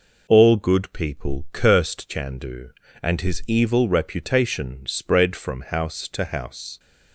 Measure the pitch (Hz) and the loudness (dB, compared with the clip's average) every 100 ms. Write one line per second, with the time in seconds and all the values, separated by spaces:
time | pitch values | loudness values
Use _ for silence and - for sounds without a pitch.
0 | _ _ _ 110 117 113 92 95 95 - | _ _ _ 8 8 4 2 0 -2 -6
1 | 78 71 - 69 - - 117 95 80 - | -6 -4 -2 -2 -4 0 4 4 2 -10
2 | - 78 69 65 67 62 - _ _ _ | -10 -8 -8 -8 -10 -12 -14 _ _ _
3 | 82 85 92 95 - 113 117 120 117 85 | -4 0 0 0 0 0 2 2 2 0
4 | - 87 - 131 123 - 67 64 67 - | 0 -8 -2 0 0 -4 -8 -8 -10 -10
5 | - 90 90 90 - 65 71 82 80 - | 2 4 4 0 -8 -8 -6 -4 -4 -8
6 | - - 90 73 62 - - - _ _ | -10 -8 -6 -6 -8 -14 -16 -18 _ _
7 | _ | _